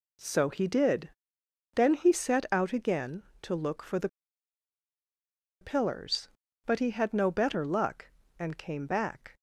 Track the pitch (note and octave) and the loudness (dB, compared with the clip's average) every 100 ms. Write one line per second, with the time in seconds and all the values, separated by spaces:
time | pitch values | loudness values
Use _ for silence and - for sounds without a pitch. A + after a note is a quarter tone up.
0 | _ _ - - C#3+ - F#3 A#3+ C#4 C#3+ | _ _ -2 2 2 0 0 2 2 2
1 | D#3+ _ _ _ _ _ _ - B3+ D4+ | -4 _ _ _ _ _ _ 2 4 6
2 | F4 F4 - B3+ - F#3+ F#3 B3 A3 E3 | 4 4 0 -2 2 0 0 0 0 -2
3 | B2+ F3+ - - - E3+ D3+ D3+ - F#3 | -2 -8 -14 -20 -6 -2 -2 -4 -4 -2
4 | F#3+ _ _ _ _ _ _ _ _ _ | -2 _ _ _ _ _ _ _ _ _
5 | _ _ _ _ _ _ - C#4+ G#3 - | _ _ _ _ _ _ -4 0 0 -2
6 | - - - _ _ _ - A3+ B3 G#3+ | -6 -8 -8 _ _ _ -2 0 0 0
7 | A3 G#3 F#3+ F3+ B3+ F#3 C#3+ G3 F#3 - | 0 2 2 2 0 0 -2 0 0 -4
8 | - _ _ - E3+ D#3 - D3 C#3+ F#3+ | -20 _ _ -8 -6 -6 -8 -8 -2 -2
9 | G#3 - - - | -2 -6 -20 -20